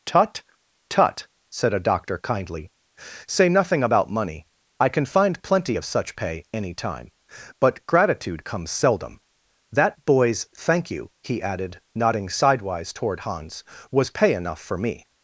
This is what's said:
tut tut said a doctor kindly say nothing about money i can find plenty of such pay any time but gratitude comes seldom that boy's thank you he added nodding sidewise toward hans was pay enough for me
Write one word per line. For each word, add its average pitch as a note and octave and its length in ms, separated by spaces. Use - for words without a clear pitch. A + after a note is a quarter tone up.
tut - 380
tut - 380
said A2+ 240
a G2+ 40
doctor F#2 400
kindly E2+ 540
say F#3 220
nothing F3 340
about A2 260
money F2+ 380
i C3 80
can D3 160
find F#3+ 380
plenty F#3 360
of F2 80
such - 320
pay E2 280
any G2 220
time C#2 340
but C3 280
gratitude E3+ 560
comes F2 260
seldom G2+ 520
that D3 340
boy's B2 380
thank E3+ 360
you D2 180
he A#2+ 180
added F#2 400
nodding A2+ 340
sidewise G2+ 640
toward G2 300
hans E2 420
was C3 220
pay G3+ 220
enough F2 260
for - 180
me G#2 300